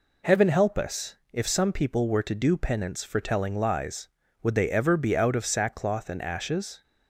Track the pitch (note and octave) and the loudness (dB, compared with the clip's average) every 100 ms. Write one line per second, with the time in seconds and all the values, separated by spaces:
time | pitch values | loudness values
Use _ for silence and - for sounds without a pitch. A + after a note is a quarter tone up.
0 | _ _ - F#3+ G3 D3+ G3+ - - - | _ _ 2 6 6 6 2 0 -6 -8
1 | - - _ A#2+ - - F#3+ - C#3 A#2+ | -12 -16 _ -4 -2 0 0 0 -2 0
2 | A#2 G#2+ - G#2+ B2+ F3 - A2+ F#2 - | 2 0 0 0 2 2 0 -2 -4 -8
3 | - G#2+ - G#2+ G2 G#2 A2+ E2 C#2 - | -4 -4 0 -2 -2 -2 -2 -2 -4 -10
4 | - _ _ _ A#2 A2 F#2 G#2 C#3 F3 | -16 _ _ _ -2 0 2 2 2 2
5 | A#2+ E2 A#2 B2 - - G#2+ - G#2 G#2+ | 2 2 2 0 -2 -2 -2 -2 -4 -4
6 | - F2+ - E2+ - E3+ G3 - _ _ | -6 -8 -6 -6 -4 -4 -6 -14 _ _